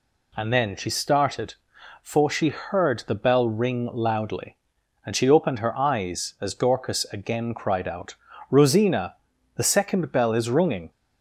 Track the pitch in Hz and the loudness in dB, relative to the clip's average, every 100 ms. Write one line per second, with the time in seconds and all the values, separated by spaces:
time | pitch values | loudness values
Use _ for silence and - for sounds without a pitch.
0 | _ _ _ - 110 123 110 92 113 - | _ _ _ -8 0 0 0 -4 -6 -6
1 | - 143 139 - 104 - _ _ - - | 0 2 2 -2 -10 -12 _ _ -20 -20
2 | - 151 147 - 156 - - 196 165 117 | -2 0 2 0 -2 -2 -4 0 0 -2
3 | - - 131 127 120 110 123 123 120 120 | -4 -2 2 2 2 0 -2 -2 -4 -2
4 | 113 110 107 - - _ _ _ _ _ | -2 -2 -4 -8 -10 _ _ _ _ _
5 | - - 131 156 160 123 113 135 143 120 | -8 0 6 6 6 -2 -4 0 0 0
6 | 92 87 - _ 98 - 127 131 - 117 | -4 -6 -10 _ -8 0 0 0 -2 -6
7 | - 104 95 117 117 113 - 92 90 85 | -6 -8 -6 -4 -4 -4 -2 -2 -2 -8
8 | 92 - _ - - 135 147 170 208 117 | -14 -20 _ -20 2 6 6 6 4 0
9 | 90 _ _ _ _ - - 202 196 190 | -4 _ _ _ _ -4 2 2 2 -2
10 | 170 135 117 113 113 135 180 98 85 _ | 0 0 2 0 2 2 2 -2 -8 _
11 | _ _ | _ _